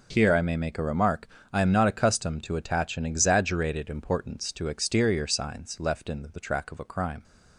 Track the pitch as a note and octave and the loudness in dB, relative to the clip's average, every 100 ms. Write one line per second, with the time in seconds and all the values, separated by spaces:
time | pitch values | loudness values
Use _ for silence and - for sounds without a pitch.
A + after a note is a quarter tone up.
0 | _ A#2 G#2 E2+ E2+ E2 E2 E2 D#2 D#2+ | _ 4 6 6 4 0 -2 -2 -2 2
1 | G#2 E2 - - - G2 F#2+ G2+ A2 - | 2 2 -8 -20 -4 2 4 6 4 4
2 | A2+ - E2+ D#2 - E2 - E2+ E2 - | 2 2 -4 -6 -4 -6 -2 -2 -2 -4
3 | D#2+ D#2+ F2+ F#2+ F#2 F2 D#2+ D#2 C#2+ D#2 | -4 2 4 4 2 -2 -2 -2 -6 -10
4 | - F2+ - - - - D#2+ D2 - A2+ | -2 -4 -4 -10 -10 -6 -6 -4 0 2
5 | A#2 E2 D2 - D2 - - - D#2+ D2+ | 2 2 -2 -4 -6 -10 -14 -4 -2 -2
6 | - D2 D2 E2+ - D2 - D2+ D2 - | -4 -8 -8 -14 -4 -4 -4 -14 -10 -4
7 | F2 C#2+ - - _ | -4 -6 -16 -20 _